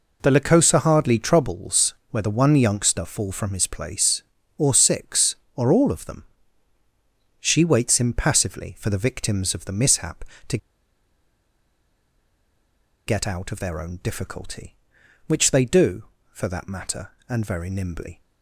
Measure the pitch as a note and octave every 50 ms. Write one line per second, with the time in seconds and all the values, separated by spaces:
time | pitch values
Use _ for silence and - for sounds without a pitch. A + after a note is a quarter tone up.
0 | _ _ _ _ - C#3+ C3+ C#3+ - - E3 E3+ D#3+ - - D3 - D#3+ D#3 D#3
1 | D3+ B2+ A#2+ G#2+ - - E3 E3 C3 A2+ F2 F#2+ G2 - - - - - - _
2 | _ _ - A#2 F#2+ A2 G#2 A#2 C3+ C#3+ D3+ C#3+ B2 G#2 G2+ G#2 - - - G#2
3 | E2+ - - - G#2+ F#2+ F#2 - - G2 G2+ F2+ - - - - D#2 D#2 D2+ -
4 | - - - - _ _ _ _ _ _ _ - D#3 C#3 B2+ - - - F3+ -
5 | - _ - - - - - _ _ _ _ - A#2+ B2 E3 B3 C#4+ G3+ G2 -
6 | - - - - - - _ _ _ _ _ _ _ _ _ _ _ _ _ _
7 | _ _ _ _ _ _ _ _ - - - D3 E3+ E3 D3 A2+ B2 - - -
8 | B2 A#2+ A#2 - - D#3 - - - G2 - - - - F#2 - - A2+ G2+ F#2+
9 | G2 C3 - - - - G#2 G2 F#2 - - F2+ - - F#2+ G2+ B2+ C#3+ - -
10 | - E2+ - - - - - - - - - G#2+ _ _ _ _ _ _ _ _
11 | _ _ _ _ _ _ _ _ _ _ _ _ _ _ _ _ _ _ _ _
12 | _ _ _ _ _ _ _ _ _ _ _ _ _ _ _ _ _ _ _ _
13 | _ - A2 G2 - G#2+ F#2 F2 F#2 - A2 - G2+ F2+ E2 D#2+ D#2+ E2+ F2+ F2
14 | - A2 - - F#2+ - - - - - - - - - _ _ _ _ _ _
15 | _ _ _ _ _ - D#3+ D3 - - - C3+ C3 - - F#3 E3 G2+ F2+ A2
16 | - _ _ _ _ _ _ - - G2 F#2 E2+ - - G2 F2+ - - - -
17 | - - _ _ _ - B2 A#2 G#2+ - F#2+ E2+ E2+ F#2 F#2+ G2 F#2 F2+ E2 -
18 | - - F2+ _ _ _ _ _